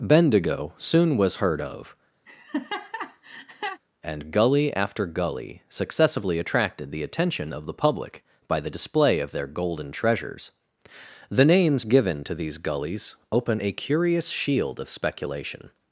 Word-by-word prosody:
Bendigo 150 - +4
soon 165 -2 +4
was 95 -5 +3
heard 80 -7 0
of; 70 - -10 2.1
and 75 -1 -9
gully 140 +7 +4
after 100 +1 -1
gully 85 - -5
successively 95 - +1
attracted 70 - -1
the 75 0 -5
attention 165 - -2
of 75 +1 -9
the - - -7
public 150 0 -1 0.2
by - - +1
the - - -7
display - - +3
of - - -5
their 70 - -3
golden 75 0 -5
treasures. 115 +7 -2 0.8
The 135 - +6
names 155 -7 +5
given 105 - +3
to - - -5
these 80 -1 -5
gullies 80 - -4
open 115 -1 +1
a 100 -1 -2
curious 170 +3 +1
shield 140 -2 0
of - - -7
speculation. 70 -1 -5
105 Hz, 130 wpm, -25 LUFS, -, 2.1 s, The